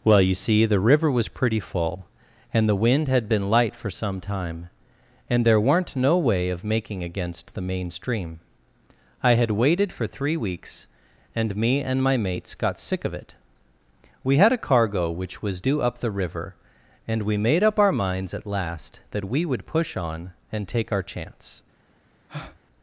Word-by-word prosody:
"Well, 105 -3 +7
you 95 0 +3
see, 110 +4 +4
the 105 -3 +2
river 145 +9 +5
was 120 -4 +1
pretty 115 -4 0
full, 90 -1 -4 0.5
and 110 -1 +3
the 105 - +3
wind 125 +9 +3
had 125 -5 +1
been 100 -3 +1
light 115 0 +3
for 105 - -6
some 100 -1 -4
time, 85 -3 -6 0.6
and 120 -1 +2
there 110 -2 +6
weren't 145 - +2
no 135 +6 +4
way 100 - +1
of 90 0 -5
making 110 -3 -2
against 85 0 -6
the - - -6
main 90 -1 -4
stream; 85 -3 -4 0.8
I 125 -1 +6
had 115 -1 +2
waited 160 - +3
for - - -3
three 145 +3 -2
weeks, 95 - -4 0.5
and 110 -3 -1
me 120 +6 +2
and 130 0 -1
my 135 0 +3
mates 95 -6 -2
got - - -2
sick - - -1
of - - -2
it. - - -11 0.9
We 135 +1 +3
had 205 +8 +8
a 255 - +3
cargo 110 - +2
which 90 +4 -7
was 95 -3 -3
due 140 +8 +1
up 120 0 -1
the 115 -3 -2
river, 95 -4 -5 0.5
and 110 -1 -1
we 105 0 0
made 125 - +3
up 215 0 +4
our 205 -2 +6
minds 95 - -2
at - - -7
last 90 -5 -5
that 105 -2 -4
we 140 - 0
would 135 -8 -3
push 160 - -2
on 85 +1 -6 0.2
and 105 -3 -4
take 115 +1 -2
our 100 -3 0
chance. - - -8
110 Hz, 185 wpm, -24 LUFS, 95-130 Hz, 0.9 s, had